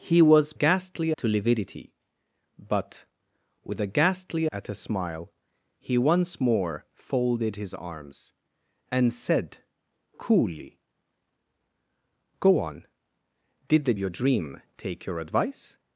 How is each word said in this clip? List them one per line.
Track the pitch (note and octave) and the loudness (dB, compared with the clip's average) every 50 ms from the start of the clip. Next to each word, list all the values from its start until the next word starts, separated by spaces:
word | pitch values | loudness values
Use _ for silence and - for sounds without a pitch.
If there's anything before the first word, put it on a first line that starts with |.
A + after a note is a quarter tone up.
| - | 0
He | - E3 E3+ | 4 6 6
was | E3 D3+ D#3 D3+ D3 - | 8 8 8 6 6 2
ghastly | - - C#3+ D3+ F3+ F#3 F#3 - _ - D#3+ D#3+ D3+ | -2 0 2 2 2 0 -2 -8 _ -4 -2 -2 -2
to | - - | -2 0
lividity, | A2+ G#2+ G#2 G2+ A#2 A#2+ B2 F#2+ - - D#2 B1 - _ _ _ _ _ _ _ _ _ _ _ _ _ | 0 0 2 2 2 2 2 0 -6 -10 -16 -16 -16 _ _ _ _ _ _ _ _ _ _ _ _ _
but, | - A2 G2+ G#2+ G2+ F#2+ _ - - - _ _ _ _ _ _ _ _ _ _ _ _ | -20 -6 -2 -2 -2 -2 _ -16 -20 -20 _ _ _ _ _ _ _ _ _ _ _ _
with | - G#2 F#2+ | -10 -6 -6
a | G#2 | -6
ghastly | G2+ G#2 C#3+ D#3 F#3 F#3 F#3 - _ - E3 D#3+ D3+ | -2 0 0 0 2 0 -4 -8 _ -4 -2 -2 -2
at | - G2+ - | -4 -6 -8
a | - G2+ | -8 -8
smile, | - - - G#2+ F#2+ F2+ F2 E2 D#2+ F2 - _ _ _ _ _ _ _ _ _ _ | -8 -4 -4 -4 -2 -2 -4 -6 -8 -10 -12 _ _ _ _ _ _ _ _ _ _
he | _ - B2+ | _ -2 0
once | B2 B2 D3 E3+ F3+ F3+ - - - | 2 4 4 2 2 0 -2 -2 -2
more | C3 B2 A#2 G#2 F#2 E2+ D#2 D2 _ _ _ | 0 2 2 2 0 -2 -6 -8 _ _ _
folded | _ - - - B2+ B2 B2 A#2+ A2+ A2+ A2 G2+ | _ -10 -4 -2 -2 0 0 0 0 -2 -4 -4
his | G#2 G#2 F2+ F#2+ | -6 -8 -8 -8
arms, | - F2 F2 E2 D#2 D2 C#2+ C#2 - - - _ _ _ _ _ _ _ _ _ _ _ _ | -10 -10 -10 -10 -12 -14 -14 -16 -18 -20 -20 _ _ _ _ _ _ _ _ _ _ _ _
and | B2+ B2+ B2+ A#2+ A#2+ | 0 2 2 2 0
said, | - - - E3+ C3 F2 D#2 - - _ _ _ _ _ _ _ _ _ _ _ | -2 -2 0 0 0 0 -4 -14 -20 _ _ _ _ _ _ _ _ _ _ _
coolly:" | - - - A3+ F#3 B2 F#2 D#2+ D2 C#2 C2+ _ _ _ _ _ _ _ _ _ _ _ _ _ _ _ _ _ _ _ _ _ _ _ _ _ _ _ _ _ _ _ _ _ _ | -16 0 4 4 4 4 2 -2 -8 -12 -16 _ _ _ _ _ _ _ _ _ _ _ _ _ _ _ _ _ _ _ _ _ _ _ _ _ _ _ _ _ _ _ _ _ _
Go | - F#3+ F#3 C3 | 4 4 4 4
on. | F2 D#2 D2 - - _ _ _ _ _ _ _ _ _ _ _ _ _ _ _ _ _ | 0 -2 -6 -10 -16 _ _ _ _ _ _ _ _ _ _ _ _ _ _ _ _ _
Did | D#3 D#3 C#3 | 2 2 2
the | C3+ A2 G2 | 0 -2 0
your | F#2+ F#2+ | -2 -6
dream | F2 - B2 C#3 C3 G#2 E2 C#2+ C#2 - _ _ _ - | -4 -2 0 0 0 0 -2 -6 -10 -14 _ _ _ -10
take | - G2+ F2+ - - | -8 -8 -8 -6 -8
your | G2 F2 E2 | -6 -6 -6
advice | D#2+ D#2+ F#2 A2+ E3 C#4 - - - - - _ _ _ _ | -6 -2 0 0 0 0 -4 -10 -16 -16 -18 _ _ _ _